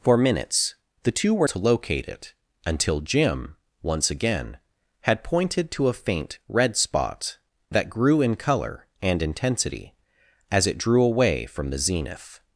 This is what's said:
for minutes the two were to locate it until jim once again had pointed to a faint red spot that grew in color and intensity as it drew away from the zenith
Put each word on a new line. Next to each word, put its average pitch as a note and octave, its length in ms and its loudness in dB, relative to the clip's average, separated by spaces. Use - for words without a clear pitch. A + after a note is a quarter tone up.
for A#2+ 160 6
minutes A#2+ 580 0
the B2 80 2
two G#3 220 2
were F#3 140 2
to - 120 -2
locate G2 500 0
it - 260 -14
until D#2 340 0
jim D2+ 560 -2
once - 280 -2
again C#2+ 480 -4
had A2+ 220 0
pointed F3 480 -2
to C3+ 160 0
a A#2+ 60 0
faint - 540 -4
red A#2+ 280 0
spot - 640 -2
that F#2+ 200 0
grew C#3 320 4
in A#2 140 2
color - 520 -4
and F2+ 200 2
intensity D#2 720 -4
as G2 180 2
it - 100 -2
drew A#2+ 240 4
away A2+ 440 2
from C#2 240 -6
the C#2 80 -4
zenith - 640 -4